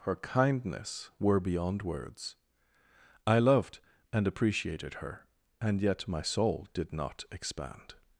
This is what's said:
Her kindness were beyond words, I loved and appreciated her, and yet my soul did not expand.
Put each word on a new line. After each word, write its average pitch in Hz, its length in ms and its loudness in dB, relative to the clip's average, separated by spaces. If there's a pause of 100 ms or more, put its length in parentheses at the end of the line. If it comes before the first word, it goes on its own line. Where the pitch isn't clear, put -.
Her 95 140 -2
kindness 127 1040 0
were 101 220 4
beyond 90 420 0
words, - 540 -8 (880)
I 110 120 6
loved 120 420 4 (340)
and 104 140 2
appreciated 82 680 -2
her, - 320 -10 (320)
and 101 220 0
yet 98 260 0
my 82 140 -2
soul 98 500 0
did 82 220 -4
not 76 380 -6
expand. - 640 -10 (240)